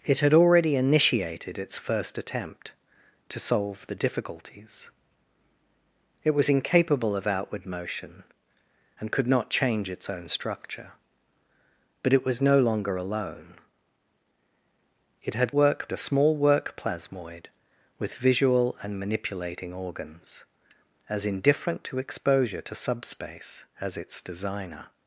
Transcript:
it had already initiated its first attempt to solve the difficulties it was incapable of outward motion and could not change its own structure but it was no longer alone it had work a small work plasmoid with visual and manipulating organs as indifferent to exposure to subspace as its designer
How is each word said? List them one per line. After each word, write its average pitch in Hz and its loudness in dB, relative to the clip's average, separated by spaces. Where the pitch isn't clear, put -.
it 135 2
had 143 6
already 170 8
initiated 110 2
its - -8
first - -2
attempt - -8
to - -8
solve 101 -2
the 104 -6
difficulties 104 -6
it 156 4
was 143 2
incapable 135 2
of 98 -2
outward 95 -4
motion 87 -10
and 113 -6
could 120 0
not 127 2
change 110 0
its - -8
own 90 -8
structure - -8
but 131 6
it 131 4
was 127 -2
no 139 6
longer 107 0
alone 92 -6
it - -6
had 120 0
work 143 2
a 98 -4
small 147 2
work 143 2
plasmoid 85 -8
with - -6
visual 127 2
and 101 -6
manipulating 92 -6
organs 87 -10
as 104 -2
indifferent 139 0
to 131 -4
exposure 131 0
to - -10
subspace - -8
as 98 -4
its - -10
designer 92 -8